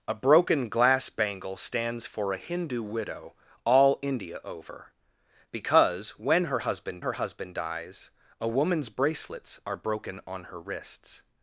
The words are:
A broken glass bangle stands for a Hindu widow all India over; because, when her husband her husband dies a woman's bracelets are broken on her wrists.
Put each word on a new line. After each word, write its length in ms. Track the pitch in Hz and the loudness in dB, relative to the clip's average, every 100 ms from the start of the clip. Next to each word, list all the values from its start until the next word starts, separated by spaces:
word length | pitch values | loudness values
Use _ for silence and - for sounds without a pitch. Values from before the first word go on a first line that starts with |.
| - | -6
A 80 | |
broken 520 | 107 135 156 175 151 117 | 0 8 8 8 0 0
glass 420 | 117 123 131 - | 4 4 4 0
bangle 480 | - 104 98 95 95 | 0 -2 0 -6 -6
stands 500 | - 117 117 120 - | -4 -2 -2 -4 -6
for 260 | - 101 | -2 -2
a 40 | 95 | -2
Hindu 440 | - 175 165 120 | -4 -4 -2 -4
widow 520 | 107 113 98 80 80 _ _ _ | -2 -4 -4 -8 -12 _ _ _
all 340 | - 131 139 135 | 4 6 6 4
India 400 | 143 131 87 82 | -2 -4 -6 -10
over; 500 | - 85 80 - - _ _ _ _ _ _ | -8 -10 -10 -14 -16 _ _ _ _ _ _
because, 680 | 113 - 156 104 87 107 - | -8 4 6 6 2 -8 -6
when 280 | 117 170 | 2 2
her 140 | 160 127 | 2 -2
husband 440 | 117 98 - 90 | -2 -4 -6 -6
her 140 | 131 | -6
husband 440 | 117 107 - 92 87 | -4 -6 -6 -8 -6
dies 560 | 82 82 85 98 - _ _ _ | -6 -6 -8 -14 -18 _ _ _
a 80 | 113 | 0
woman's 420 | 120 170 170 120 | 2 2 0 -2
bracelets 680 | 117 143 160 - 82 - - - | 0 0 0 -10 -12 -12 -12 -8
are 120 | 98 | -6
broken 420 | 110 107 104 95 - | -4 -4 -6 -12 -10
on 180 | 92 85 | -12 -10
her 160 | 87 | -12
wrists. 640 | 90 90 - - - - _ _ | -8 -8 -8 -14 -16 -16 _ _